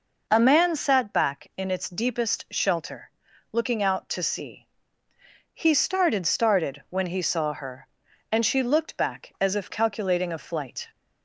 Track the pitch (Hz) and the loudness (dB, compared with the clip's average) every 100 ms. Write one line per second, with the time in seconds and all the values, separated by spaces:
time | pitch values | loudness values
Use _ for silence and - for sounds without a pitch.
0 | _ _ _ 226 240 302 349 311 - 269 | _ _ _ 4 6 6 4 0 2 2
1 | 220 185 147 143 - - 190 180 - 175 | 2 0 0 -2 -14 -8 -4 -4 -4 -2
2 | 240 247 226 - - - 196 170 - 131 | -2 -2 -4 -4 -6 -2 0 0 -4 -14
3 | - _ _ _ _ 226 233 220 196 190 | -14 _ _ _ _ -4 -2 0 0 0
4 | _ - 165 - 139 - _ _ _ _ | _ -6 -4 -6 -10 -14 _ _ _ _
5 | _ _ - _ _ - 330 294 - 381 | _ _ -20 _ _ -2 2 2 0 2
6 | 349 208 165 - 226 196 151 - _ 185 | 2 2 -2 0 2 4 0 -6 _ -4
7 | 185 185 170 170 151 147 135 127 - _ | -2 -2 -2 -2 -2 -4 -8 -10 -18 _
8 | _ _ _ 226 220 269 247 302 311 - | _ _ _ 0 2 0 2 2 0 -4
9 | 147 123 - _ 190 202 185 - 226 214 | -4 -4 -18 _ 0 0 -6 0 0 0
10 | 190 180 175 165 - 160 131 - - _ | 0 0 0 -6 -4 -6 -4 -10 -14 _
11 | _ _ | _ _